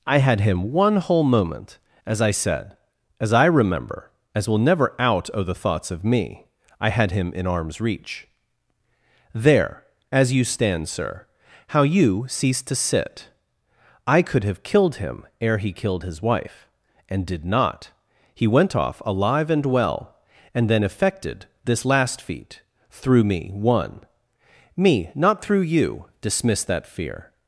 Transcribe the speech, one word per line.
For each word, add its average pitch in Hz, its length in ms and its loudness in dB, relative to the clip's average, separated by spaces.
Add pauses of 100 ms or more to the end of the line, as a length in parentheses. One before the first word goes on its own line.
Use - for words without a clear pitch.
I 139 120 2
had 131 240 4
him 101 300 0
one 202 260 2
whole 170 260 2
moment, 101 540 0 (280)
as 110 160 -2
I 107 100 4
said, 85 440 -4 (440)
As 110 140 -2
I 120 120 6
remember, 98 640 0 (240)
as 107 160 -2
will 107 80 2
never 143 400 2
out 120 360 0
O' 107 100 -2
the 87 120 -4
thoughts 82 360 -4
of 85 120 -8
me, 104 440 -2 (320)
I 104 100 0
had 104 220 0
him 90 220 -2
in 90 120 -6
arm's 85 340 -4
reach - 480 -8 (1040)
There, 113 520 2 (260)
as 131 220 2
you 131 100 2
stand, 90 460 -2
Sir, 52 380 -10 (400)
how 147 160 2
you 139 440 2
cease 127 360 -2
to - 120 -8
sit, - 540 -4 (760)
I 147 140 4
could 135 220 0
have 101 200 -4
killed 190 320 2
him 73 320 -10 (140)
ere 113 160 0
he 101 160 -4
killed 92 320 -4
his 82 160 -10
wife, - 480 -4 (400)
And 92 180 -2
did 85 160 -6
not: 101 480 -2 (420)
he - 140 0
went 139 300 2
off 67 280 -4
alive 113 460 -2
and 147 140 0
well 123 500 -2 (400)
And 117 140 2
then 107 160 2
effected 95 600 -4 (200)
this 120 180 -2
last 131 380 0
feat, - 400 -12 (280)
through 123 360 4
me 95 260 -2
one 101 540 -2 (720)
Me, 143 360 2
not 185 300 0
through 202 180 0
you, 156 440 0 (160)
dismiss 107 420 -2
that 85 240 -4
fear - 460 -10 (140)